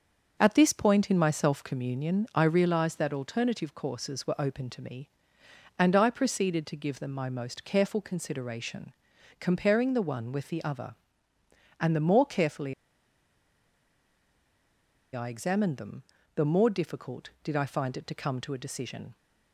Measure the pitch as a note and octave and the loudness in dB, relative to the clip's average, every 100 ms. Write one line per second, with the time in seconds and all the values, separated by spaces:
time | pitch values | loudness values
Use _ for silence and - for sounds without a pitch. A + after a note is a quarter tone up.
0 | _ _ _ _ G#3 - D4+ - G#3+ G3+ | _ _ _ _ 4 6 4 4 4 4
1 | - F#3 D#3 D3 D3+ C#3 - C3 B2 B2 | 4 4 4 4 0 0 -4 -4 -4 -2
2 | D3+ F#3+ A3 D#3 D#3+ F3 F3 E3+ D#3+ - | -2 -2 0 2 4 4 4 2 0 -2
3 | D3+ C#3+ C3+ A#3 A#3+ A3 D3+ - C#3+ B2 | -4 -2 -4 -2 -2 -2 -6 -6 -8 -6
4 | - C3+ - - C#3 C3+ B2+ - B2+ B2 | -8 -6 -4 -2 -2 -4 -10 -10 -12 -12
5 | C#3+ _ _ _ - - - - F3+ G3 | -16 _ _ _ -20 -20 -20 2 4 6
6 | A3+ - C4 - F#3+ E3 D3+ D3 D3 C3+ | 4 2 -2 0 -2 -2 -6 -8 -6 -6
7 | C#3+ C3+ C3 B2+ A#2+ - - G3 G3 G#3+ | -8 -6 -6 -6 -8 -10 -2 0 2 -2
8 | - F3+ - C#3 A#2+ A#2 - - - _ | -4 -8 -6 -6 -6 -8 -8 -12 -16 _
9 | _ _ - _ - F3+ G3+ A3 B3+ B3+ | _ _ -20 _ -2 2 4 4 2 0
10 | E3 B2+ A#2 C#3 - E3 D#3 B2+ A2 - | -2 -4 -4 -6 -6 -6 -4 -6 -10 -14
11 | _ _ _ _ _ _ _ _ D#3+ D#3 | _ _ _ _ _ _ _ _ 0 2
12 | D#3 G#3+ C#4 - D3+ - C#3 C3 _ _ | 6 4 4 2 0 0 -8 -8 _ _
13 | _ _ _ _ _ _ _ _ _ _ | _ _ _ _ _ _ _ _ _ _
14 | _ _ _ _ _ _ _ _ _ _ | _ _ _ _ _ _ _ _ _ _
15 | _ B2 A#2+ A#2+ F3+ G3 G3+ B2+ G#2 C3 | _ -8 -6 -4 0 2 2 -2 -8 -12
16 | _ _ _ - D3+ F3 A3+ F#3+ D#3 C3 | _ _ _ 0 2 4 4 2 -4 -8
17 | - B2+ - _ - D3 C3+ D#3 C3 C3+ | -10 -12 -14 _ -4 -2 -2 -2 -4 -6
18 | - D#3 C#3+ B2+ C3 C3 C3+ - A#2+ A2+ | -10 -6 -4 -4 -6 -10 -8 -10 -10 -10
19 | G#2+ - _ _ _ | -14 -18 _ _ _